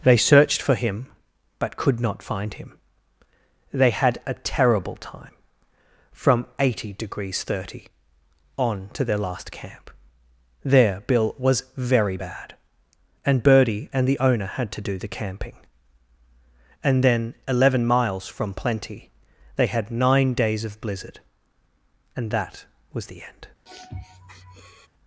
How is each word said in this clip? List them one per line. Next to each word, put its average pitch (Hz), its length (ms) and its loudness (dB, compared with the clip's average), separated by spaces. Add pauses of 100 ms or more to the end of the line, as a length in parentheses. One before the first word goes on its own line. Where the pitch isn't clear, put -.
They 127 140 6
searched 143 440 6
for 131 140 2
him 101 320 -4 (520)
but - 180 -4
could 123 220 0
not 107 240 -4
find 104 320 -6
him. - 220 -16 (920)
They 131 200 4
had 123 340 0
a - 80 -6
terrible 107 640 0
time - 380 -18 (800)
from 120 360 0 (120)
eighty 117 340 -2
degrees 98 500 -8
thirty' - 440 -8 (720)
on 104 360 -4
to 127 120 -2
their 107 140 0
last 92 320 -6
camp. - 400 -16 (720)
There 117 380 4
Bill 113 360 0
was 127 280 0 (120)
very 117 400 0
bad, 90 400 -12 (680)
and 135 180 2
Birdie 127 500 6
and 127 140 0
the 135 140 0
Owner 120 260 2
had 104 260 -6
to - 80 -8
do 98 180 -4
the 104 100 -8
camping. - 480 -8 (1300)
And 131 200 2
then, 117 320 2 (140)
eleven 127 360 2
miles 117 440 0
from 101 260 -6
plenty, 107 560 -6 (460)
they 127 100 2
had 110 240 -4
nine 127 420 2
days 110 320 0
of 104 160 -10
blizzard, 101 380 -8 (960)
and 113 160 -6
that 107 360 -6 (260)
was 117 140 -8
the 87 160 -18
end. - 260 -20 (1600)